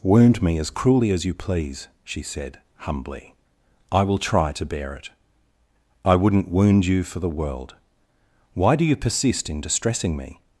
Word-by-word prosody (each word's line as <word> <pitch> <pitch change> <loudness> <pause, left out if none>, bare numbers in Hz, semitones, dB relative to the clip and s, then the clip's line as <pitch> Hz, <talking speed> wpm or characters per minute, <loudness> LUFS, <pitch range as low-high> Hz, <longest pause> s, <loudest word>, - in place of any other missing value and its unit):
"Wound 115 +4 +7
me 85 -3 +1
as 80 -1 -4
cruelly 125 +4 +2
as 90 -3 -1
you 90 - -2
please," 85 -6 -6 0.2
she - - -9
said, - - -10 0.2
humbly. 70 -4 -10 0.6
"I 95 +1 +4
will 100 0 0
try - - 0
to - - -7
bear 70 -2 -8
it." - - -15 0.9
"I 90 -1 +5
wouldn't 100 0 +2
wound 100 +2 +4
you 95 0 +1
for 90 - -9
the 90 - -3
world! 70 -5 -7 0.8
Why 150 - +3
do 165 - 0
you 150 -4 +3
persist 120 -2 -1
in 75 -1 -7
distressing 105 -2 -1
me? 65 -1 -14
95 Hz, 170 wpm, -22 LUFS, 80-105 Hz, 0.9 s, Wound